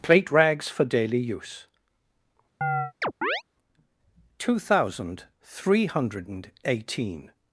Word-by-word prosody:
Plate 170 +4 +6
rags 155 0 +5
for - - +1
daily 120 -2 +1
use. 120 -4 -7 2.7
Two 240 -3 0
thousand 95 - 0 0.2
three 200 +2 +1
hundred 100 - -5
eighteen. 110 - -4
125 Hz, 80 wpm, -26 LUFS, 100-165 Hz, 2.7 s, Plate